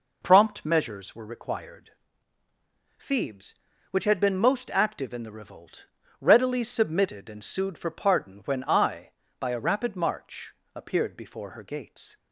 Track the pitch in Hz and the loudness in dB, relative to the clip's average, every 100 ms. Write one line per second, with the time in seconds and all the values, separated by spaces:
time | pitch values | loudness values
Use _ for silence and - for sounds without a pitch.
0 | _ _ - 190 214 - 151 165 131 101 | _ _ 6 8 8 -2 0 0 0 -8
1 | 98 113 107 117 - 98 82 85 - _ | -10 -12 -12 -10 -6 -6 -6 -18 -20 _
2 | _ _ _ _ _ _ _ _ _ _ | _ _ _ _ _ _ _ _ _ _
3 | - 269 139 98 - - _ _ _ 190 | -4 -2 -2 -6 -12 -12 _ _ _ 0
4 | 208 190 196 190 226 277 - 185 208 - | 2 2 2 4 2 2 -2 0 -2 -2
5 | 127 120 113 107 104 92 85 - - _ | -6 -6 -8 -12 -14 -16 -16 -20 -20 _
6 | _ _ 139 226 254 247 226 - 185 165 | _ _ 6 6 6 0 0 2 2 2
7 | 196 101 95 107 - - 196 160 170 - | 0 -2 -12 -6 -4 -2 -2 -4 -8 -2
8 | 202 175 - 98 - 131 131 185 160 85 | 2 2 0 -12 -4 -4 2 2 2 -2
9 | 90 _ _ _ 127 120 131 208 240 185 | -14 _ _ _ -4 -2 -2 -2 -4 -2
10 | 165 82 _ - - _ _ - - 180 | -2 -2 _ -16 -16 _ _ -16 -4 -2
11 | 113 95 107 113 101 117 101 147 110 - | -2 -6 -12 -10 -10 -12 -10 -10 -10 -8
12 | - - _ | -8 -10 _